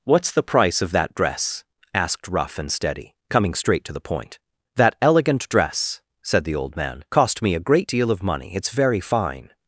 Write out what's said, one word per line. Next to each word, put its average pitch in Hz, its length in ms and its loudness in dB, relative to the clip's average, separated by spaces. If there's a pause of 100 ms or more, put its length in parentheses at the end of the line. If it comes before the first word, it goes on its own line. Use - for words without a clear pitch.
"What's 160 280 2
the - 100 2
price 104 400 2
of 90 120 -2
that 85 200 0
dress?" - 500 -4 (300)
asked 90 340 -2
Rough 85 300 -4
and 76 140 -6
Steady, 71 420 -6 (160)
coming 101 240 2
straight - 300 0
to - 100 -12
the - 140 -10
point. 67 320 -6 (360)
"That 117 240 4
elegant 151 480 2
dress," - 540 -2 (220)
said 92 200 0
the 78 120 -4
old 67 200 -6
man, 67 360 -6
"cost 131 320 2
me 98 100 2
a 82 140 -4
great 143 240 2
deal 120 240 0
of 92 100 -2
money. 80 320 -4
It's 95 160 -4
very 123 300 0
fine." 71 500 -2 (160)